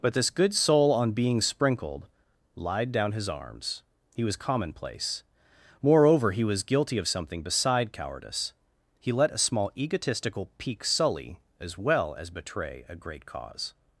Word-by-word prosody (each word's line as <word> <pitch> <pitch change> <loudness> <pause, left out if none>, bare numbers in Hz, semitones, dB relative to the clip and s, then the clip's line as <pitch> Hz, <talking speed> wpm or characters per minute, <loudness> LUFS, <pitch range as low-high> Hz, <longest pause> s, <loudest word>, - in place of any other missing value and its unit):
But 125 -2 +1
this 125 -1 +3
good 195 +3 +2
soul 150 -7 +6
on 120 -4 +2
being 120 0 +1
sprinkled 115 - 0 0.5
lied 115 +4 -3
down 105 -3 0
his 105 -2 -4
arms; 70 -8 -7 0.3
he 115 - -3
was 105 -4 -1
commonplace. 110 - -4 0.6
Moreover, 150 -5 +7
he 115 +5 -1
was 100 -3 0
guilty 135 +1 0
of 95 -5 -2
something 85 -2 -3
beside 125 - +2
cowardice. - - -6 0.5
He 125 - -3
let 145 +5 +3
a - - -12
small 100 -1 +2
egotistical 135 - -3
pique - - -8
sully - - +1 0.2
as 85 0 -10
well 95 - +1
as 80 +2 -11
betray 85 -1 -9
a - - -12
great - - -13
cause. - - -9
115 Hz, 155 wpm, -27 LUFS, 100-135 Hz, 0.6 s, Moreover